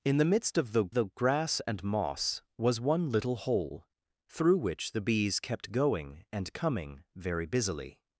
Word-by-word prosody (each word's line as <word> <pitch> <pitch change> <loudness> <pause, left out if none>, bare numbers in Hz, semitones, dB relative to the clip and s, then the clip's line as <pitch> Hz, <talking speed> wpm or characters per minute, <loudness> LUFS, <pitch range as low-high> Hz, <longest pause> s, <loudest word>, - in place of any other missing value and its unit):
In 140 +1 +3
the 150 - +6
midst 200 +3 +2
of 125 -10 +1
the 110 -3 +4
the 120 -3 +3
grass 140 +5 +2
and 105 -6 -4
moss 100 -9 -1 0.2
was 120 0 +2
one 155 +6 +1
little 125 +2 0
hole, - - -2 0.4
through 175 +4 +4
which - - -3
the 110 - -2
bees 105 -2 +2
kept - - -6
going 90 - -1
and 95 -3 -5
coming 90 - -3
very 85 -2 -3
busily. 100 0 -2
115 Hz, 170 wpm, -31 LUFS, 95-140 Hz, 0.4 s, the